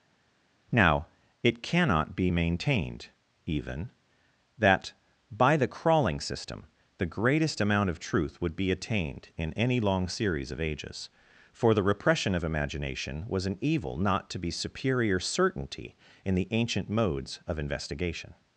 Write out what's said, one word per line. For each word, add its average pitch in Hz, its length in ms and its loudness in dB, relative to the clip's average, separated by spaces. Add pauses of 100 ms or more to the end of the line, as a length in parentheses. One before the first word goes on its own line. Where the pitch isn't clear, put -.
(720)
Now, 80 360 6 (340)
it 120 220 2
cannot 98 520 2
be 92 140 2
maintained, 85 800 0 (380)
even, 73 440 -4 (680)
that 98 340 4 (400)
by 127 240 4
the 131 120 2
crawling 131 520 2
system - 460 -10 (320)
the 95 80 0
greatest 139 540 0
amount 104 300 2
of 80 100 -6
truth - 420 -2
would 82 140 -2
be 92 160 0
attained 92 640 -4
in - 180 -4
any 123 260 2
long 95 280 2
series 76 440 -2
of 65 80 -8
ages, - 500 -6 (420)
for 113 220 4
the 101 80 4
repression 101 520 2
of 82 100 0
imagination 73 840 -4
was 92 180 -2
an 95 160 -4
evil 117 340 -2
not 95 340 0
to - 80 -8
be 87 120 -4
superior 113 680 -2
certainty - 760 -4 (280)
in 95 100 0
the 92 160 0
ancient 113 400 -2
modes 90 560 -2
of 80 120 -4
investigation. 73 760 -6 (220)